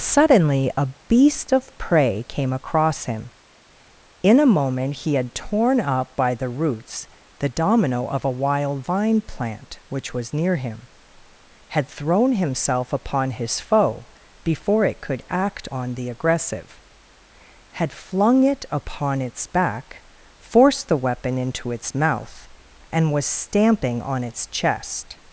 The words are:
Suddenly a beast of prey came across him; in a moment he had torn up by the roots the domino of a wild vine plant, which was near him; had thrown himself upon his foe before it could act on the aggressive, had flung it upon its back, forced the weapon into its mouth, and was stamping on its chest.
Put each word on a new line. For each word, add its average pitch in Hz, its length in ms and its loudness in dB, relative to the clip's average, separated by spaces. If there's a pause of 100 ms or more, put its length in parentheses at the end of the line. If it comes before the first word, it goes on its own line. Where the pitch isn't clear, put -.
Suddenly 160 720 4
a 139 120 2 (200)
beast 269 440 4
of 262 260 0
prey 123 500 2
came 135 240 -2
across 156 540 -2
him; 113 240 -8 (960)
in 220 160 8
a 285 140 6
moment 135 420 0
he - 180 -2
had 127 220 -2
torn 240 440 0
up 135 380 -2
by 127 160 2
the 123 160 -4
roots 123 580 -4 (300)
the 143 100 -2
domino 156 600 0
of 139 180 -4
a 131 120 -2
wild 143 440 -2
vine 214 400 0
plant, - 580 -8 (100)
which 135 220 -6
was 120 220 -6
near 170 220 0
him; 120 320 -8 (840)
had 147 180 -2
thrown 185 440 0
himself 135 600 0
upon 135 380 -2
his 117 300 -6
foe 196 480 0 (360)
before 202 420 0
it - 160 -2
could 127 280 -6
act - 400 -4
on 127 260 -6
the 123 140 -6
aggressive, 120 720 -4 (880)
had 160 200 -4
flung 240 540 2
it 277 260 0
upon 139 500 -4
its - 260 -8
back, 139 560 -2 (360)
forced - 480 4
the 160 100 2
weapon 127 400 -2
into 127 360 -4
its - 200 -8
mouth, 131 560 -2 (440)
and 160 180 2
was 147 140 0
stamping 202 760 0
on 131 220 -4
its - 240 -10
chest. - 720 -6 (140)